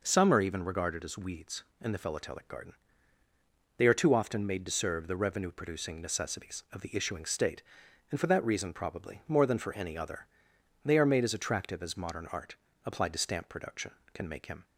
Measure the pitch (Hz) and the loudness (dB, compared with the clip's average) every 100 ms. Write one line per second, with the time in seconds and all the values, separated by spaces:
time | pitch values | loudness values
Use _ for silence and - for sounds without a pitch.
0 | - - 196 120 98 95 87 92 87 82 | 4 6 8 6 4 0 -2 0 -2 -2
1 | 82 - 92 82 82 - - _ 113 101 | -10 -8 -8 -8 -10 -12 -12 _ -6 -4
2 | - 76 - - _ 60 - - _ _ | -4 -6 -8 -12 _ -12 -12 -20 _ _
3 | _ _ _ _ _ _ _ - 120 117 | _ _ _ _ _ _ _ 4 6 8
4 | 165 117 107 107 101 95 92 - 98 82 | 6 6 4 -2 -2 -2 -2 -2 0 -2
5 | 82 92 101 101 90 - 85 80 - 82 | -4 0 0 0 -6 -8 -10 -8 -8 -10
6 | 85 - 78 - - - _ 101 - 104 | -6 -4 -4 -8 -10 -16 _ -12 -6 -4
7 | - 82 80 - 104 - _ - - _ | -4 -6 -6 0 0 0 _ -20 -20 _
8 | _ 143 170 185 113 104 92 - 87 85 | _ -2 4 4 4 0 -2 -4 -6 -6
9 | - - - 147 135 117 - - 87 80 | -14 -16 0 4 4 2 -2 -6 -6 -4
10 | 78 - - _ _ _ _ _ 139 156 | -6 -8 -14 _ _ _ _ _ 2 6
11 | 143 135 120 110 - 107 - 90 85 95 | 6 6 4 -2 -2 -2 -2 -8 -6 -6
12 | 87 82 82 87 - - _ _ - - | -6 -6 -8 -8 -8 -18 _ _ -10 -2
13 | 87 - - 87 - - - - - _ | -2 0 -4 -4 -6 -12 -10 -10 -12 _
14 | _ - 85 73 - 82 _ | _ -10 -8 -8 -10 -14 _